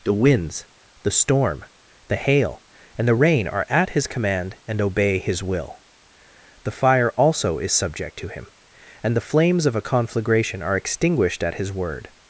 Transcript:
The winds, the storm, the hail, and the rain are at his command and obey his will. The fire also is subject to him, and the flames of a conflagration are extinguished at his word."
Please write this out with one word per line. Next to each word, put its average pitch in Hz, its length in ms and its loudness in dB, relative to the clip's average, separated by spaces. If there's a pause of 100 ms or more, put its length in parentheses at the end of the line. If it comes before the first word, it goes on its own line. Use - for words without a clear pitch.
The 104 100 0
winds, 104 520 2 (380)
the 101 80 0
storm, 117 540 0 (420)
the 101 80 0
hail, 135 480 0 (340)
and 117 100 0
the 117 80 4
rain 127 340 2
are 98 220 -4
at 170 220 0
his 143 160 -2
command 98 500 -4 (120)
and 107 120 -4
obey 101 380 2
his 92 240 -2
will. 92 400 -6 (800)
The 104 80 -4
fire 131 400 2
also 123 460 2
is 90 140 -4
subject 78 460 -4
to - 100 -10
him, - 200 -12 (560)
and 113 120 0
the 117 40 2
flames 165 460 2
of 117 100 2
a 104 60 -2
conflagration 113 800 0
are 95 140 0
extinguished 117 680 0
at 85 120 -4
his 98 160 -6
word." 85 380 -6 (200)